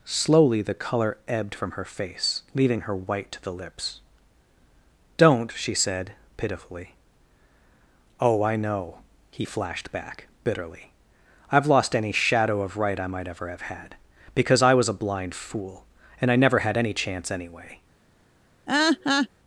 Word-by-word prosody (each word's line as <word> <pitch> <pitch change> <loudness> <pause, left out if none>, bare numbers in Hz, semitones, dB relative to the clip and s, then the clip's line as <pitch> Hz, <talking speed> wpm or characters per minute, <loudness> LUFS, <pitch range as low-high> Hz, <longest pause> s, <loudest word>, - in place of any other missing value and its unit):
Slowly 150 -8 +5
the 100 0 -4
colour 110 0 -2
ebbed 110 -4 -4
from - - -6
her - - -8
face, - - -3
leaving 125 -5 +2
her 105 -2 -5
white 95 +1 -6
to - - -11
the 95 - -8
lips. 90 -1 -8 1.2
"Don't," 135 -9 +7
she - - -5
said, 95 0 0 0.2
pitifully. - - -9 1.2
"Oh, 115 -4 +3
I 110 +1 +1
know," 105 -5 -5 0.3
he - - -7
flashed - - -7
back, - - -10 0.2
bitterly. - - -6 0.6
"I've 140 +1 +5
lost 130 -4 +4
any 110 -4 -1
shadow 110 -1 +3
of 95 +1 -8
right 100 -3 -1
I 95 - -4
might 90 0 -7
ever 90 0 -9
have 90 -1 -11
had, - - -11 0.4
because 130 -1 +4
I 130 +1 +9
was 125 -3 +4
a 105 -1 -5
blind 95 -4 -4
fool, 95 - -10 0.3
and 130 -1 +2
I - - +5
never 125 -1 +6
had 110 +1 -1
any 115 -3 0
chance 90 -4 -4
anyway. 90 -2 -10
105 Hz, 150 wpm, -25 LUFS, 95-120 Hz, 1.2 s, I